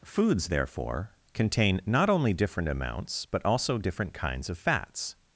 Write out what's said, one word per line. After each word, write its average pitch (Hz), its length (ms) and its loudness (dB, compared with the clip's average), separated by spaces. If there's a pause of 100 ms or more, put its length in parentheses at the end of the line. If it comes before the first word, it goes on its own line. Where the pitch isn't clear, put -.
Foods, 196 440 2
therefore, 69 640 -2 (220)
contain 104 520 2
not 139 240 2
only 151 240 4
different 87 360 0
amounts 65 560 -4
but - 200 -4
also 123 320 2
different 95 360 -4
kinds 65 360 -6
of 85 80 -6
fats. - 580 -4 (200)